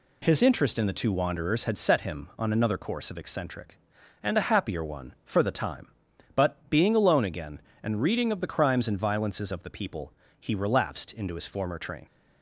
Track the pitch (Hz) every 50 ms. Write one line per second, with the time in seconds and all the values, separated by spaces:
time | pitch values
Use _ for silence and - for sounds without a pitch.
0 | _ _ _ _ - - 160 139 - 139 - - 151 120 - - 110 98 90 -
1 | - 110 95 90 90 90 87 82 82 87 110 117 - - 107 - - - 175 -
2 | - 98 78 73 73 - - - 113 107 107 113 117 107 98 90 - - 95 73
3 | - - 90 85 80 - - 98 90 85 - - - - - _ _ _ _ _
4 | - - _ _ - 104 214 214 - - 233 202 - - 90 82 80 76 76 69
5 | 65 65 - _ _ - - 180 143 98 - - - 92 73 - - _ _ _
6 | _ _ _ _ _ _ - - 139 147 - _ _ _ - 151 170 208 226 226
7 | 208 190 160 139 110 92 82 90 80 73 76 73 _ _ _ _ - 107 107 104
8 | 120 180 226 240 240 226 214 180 185 - - - 151 135 127 123 113 113 104 92
9 | 107 104 104 107 107 104 98 - 104 98 98 87 - - - - 101 - - 78
10 | 69 - _ _ _ _ _ _ - - 110 92 101 101 120 131 101 76 - -
11 | - - - 110 104 90 85 82 - - - 101 95 90 87 82 - - 82 65
12 | 71 _ _ _ _ _ _ _